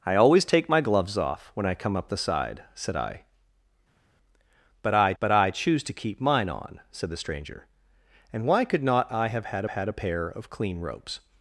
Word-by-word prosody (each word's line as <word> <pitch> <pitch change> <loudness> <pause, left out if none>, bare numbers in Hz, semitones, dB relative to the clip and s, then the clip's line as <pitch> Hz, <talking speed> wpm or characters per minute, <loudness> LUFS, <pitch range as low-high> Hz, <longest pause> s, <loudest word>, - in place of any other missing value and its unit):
"I 95 0 0
always 165 - +8
take 165 -2 +4
my 160 0 +5
gloves 100 - +1
off 65 - -3
when 105 - -4
I 90 -1 0
come 100 +3 -3
up 90 - -5
the - - -4
side," - - -2
said - - -6
I. - - -6 1.6
"But 105 -1 0
I 100 -2 +6
but 105 -1 +1
I 95 -2 +6
choose 150 - +1
to 140 -2 -7
keep 110 +1 -8
mine 135 -6 +3
on," 85 - -10
said - - -7
the 85 - -8
stranger. 75 -3 -9 0.6
"And 110 +1 -5
why 195 - +4
could 145 - 0
not 125 -1 +2
I 115 0 0
have 115 -1 -5
had - - -5
had - - -4
a - - -2
pair 85 0 -4
of 115 +8 -13
clean 95 -6 -5
ropes?" 85 - -8
105 Hz, 205 wpm, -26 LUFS, 95-130 Hz, 1.6 s, always